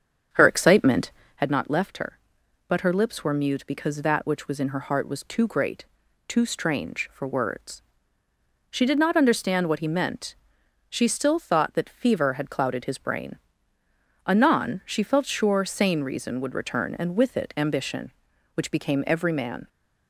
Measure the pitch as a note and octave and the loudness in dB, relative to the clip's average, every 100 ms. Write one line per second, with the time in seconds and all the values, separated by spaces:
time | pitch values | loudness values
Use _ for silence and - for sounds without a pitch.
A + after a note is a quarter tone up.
0 | _ _ _ - D3+ - - G3+ C3+ A2+ | _ _ _ 6 6 6 6 8 6 4
1 | - _ _ _ C#3 C#3 - D#3 G3 - | 0 _ _ _ 0 0 0 -2 -2 -6
2 | - _ _ _ _ _ _ F3 F3+ F#3 | -10 _ _ _ _ _ _ 0 0 0
3 | A3+ - D#3 D3 C#3+ C#3 - C#3+ D3+ D3 | -2 -2 -2 0 0 -2 -6 -6 -4 -2
4 | D#3 D3+ - D3 - C#3 C#3 C3+ - C#3 | 0 0 0 -4 -4 -4 -2 -4 -2 -2
5 | - C#3 - - A3+ D3 G2 - - _ | -2 -8 -6 -2 0 0 -2 -6 -18 _
6 | _ _ - A#3+ A#3 - E3+ C3+ D#2+ - | _ _ -4 -2 -2 -2 -2 -2 -6 -8
7 | - - C3+ C3+ A2 - - - _ _ | -10 -8 -6 -2 -4 -6 -14 -20 _ _
8 | _ _ _ _ _ _ _ - B3+ D4 | _ _ _ _ _ _ _ -2 0 2
9 | D#4+ E4+ C4 A3+ - F#3 E3+ D3+ D#3 F3 | 2 4 4 2 0 0 0 0 0 0
10 | - - - - _ _ _ _ _ - | -2 -4 -14 -16 _ _ _ _ _ 0
11 | A#3 - C#4+ E4 - E3 - - - _ | 0 2 2 0 2 2 2 -2 -6 _
12 | B3 G3+ C#3 C3 C#3+ - C3 B2 B2+ C3 | 0 2 2 0 -6 -2 -2 -2 -6 -6
13 | C3 A#2+ C2 - _ _ _ _ _ _ | -6 -6 -8 -16 _ _ _ _ _ _
14 | _ _ - G3 C#4+ D#3 - F#3 - - | _ _ 0 4 4 4 -2 -8 -6 -4
15 | G3+ C#4 C4+ - G#3 G3 F#3 - G3 D#3+ | 2 0 0 -2 0 0 -2 0 0 2
16 | C3+ B2 - B2 C3 - - B2 F2+ - | -2 -6 -6 -6 -4 -6 -4 -4 -4 -4
17 | F3 F3+ C4 - - - D3+ C3+ - B2+ | -2 2 0 0 -6 -2 0 -2 -4 -8
18 | A#2+ _ _ _ _ - D3+ D#3+ - C#3 | -10 _ _ _ _ -8 -4 -4 -2 -2
19 | - E3 F3 D3+ A#2+ E2 - _ _ _ | 0 0 0 -2 -4 -10 -14 _ _ _